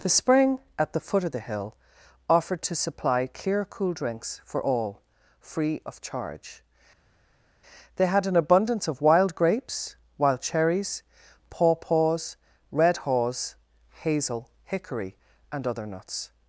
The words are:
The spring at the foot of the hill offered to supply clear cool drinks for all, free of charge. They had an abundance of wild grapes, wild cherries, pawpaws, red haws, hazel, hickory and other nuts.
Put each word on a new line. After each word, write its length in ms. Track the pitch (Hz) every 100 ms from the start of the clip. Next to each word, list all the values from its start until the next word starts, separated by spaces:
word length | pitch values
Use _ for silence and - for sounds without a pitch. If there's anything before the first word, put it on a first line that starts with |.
The 80 | 185
spring 480 | - - 262 269 262 _ -
at 140 | 156
the 60 | -
foot 240 | - 196
of 80 | 180
the 160 | 123 110
hill 280 | 104 101 _ _ _ - _ -
offered 360 | 165 - 170
to 120 | -
supply 520 | 170 - - 143 127 127
clear 380 | - 190 202
cool 280 | 202 - 190
drinks 480 | 165 131 113 - -
for 160 | - 147
all, 400 | - 123 107 101 _ _ _ _
free 400 | - - 156 156
of 160 | - -
charge. 640 | - 131 95 76 - - _ _ _ _ _ _ _ _ _ _ _ - - -
They 100 | 185
had 220 | 196 190
an 80 | 180
abundance 520 | 151 180 220 226 -
of 140 | 139
wild 320 | 151 165 190
grapes, 600 | - 165 226 - - - - _ -
wild 220 | 143 127
cherries, 600 | - 160 160 180 202 - _ _ - _ _
pawpaws, 840 | - 170 165 - 160 160 165 - - _ _ _
red 260 | 143 170 175
haws, 580 | 143 127 120 127 - - _ _ _ -
hazel, 480 | 165 151 135 117 123 _ _
hickory 500 | 190 - 123 95 - _ _ _
and 140 | 147 127
other 220 | 113 107
nuts. 420 | 95 - - - _